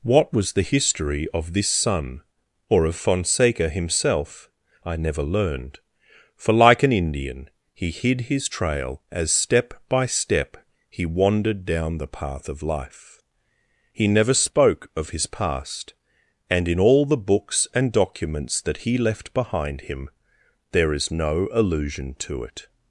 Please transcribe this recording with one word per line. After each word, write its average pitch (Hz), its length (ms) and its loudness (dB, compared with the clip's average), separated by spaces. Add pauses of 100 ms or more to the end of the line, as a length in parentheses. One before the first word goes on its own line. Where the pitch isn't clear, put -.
What 131 300 4
was 101 200 0
the 98 100 2
history 78 680 -2
of 82 220 -4
this 101 160 0
son, 71 520 -2 (480)
or 87 160 4
of 82 100 -2
Fonseca 92 720 2
himself, 85 800 -4 (340)
I 85 120 -6
never 80 260 -2
learned, 73 580 -4 (560)
for - 180 0
like 117 280 8
an 139 100 4
Indian 71 600 -4 (200)
he 85 200 -6
hid 127 300 -2
his 135 280 -4
trail 69 600 -4
as 82 200 -4
step - 440 0 (140)
by 131 180 0
step - 500 -2 (320)
he - 160 -6
wandered 98 600 0
down 82 340 -4
the 73 80 -8
path 69 420 -10
of 71 140 -10
life. - 580 -8 (720)
He 110 140 2
never 110 260 4
spoke - 600 2
of 80 160 -6
his 80 160 -4
past, - 680 -8 (560)
and 90 180 2
in 87 120 0
all 131 260 6
the 139 200 -2
books - 500 0
and 123 180 0
documents 78 680 -2
that 80 160 -4
he 120 200 -2
left 110 380 -4
behind 76 460 -4
him 67 280 -10 (640)
there 80 220 2
is 73 180 -4
no 80 420 0
allusion 76 600 -2
to 64 280 -8
it. - 220 -16 (240)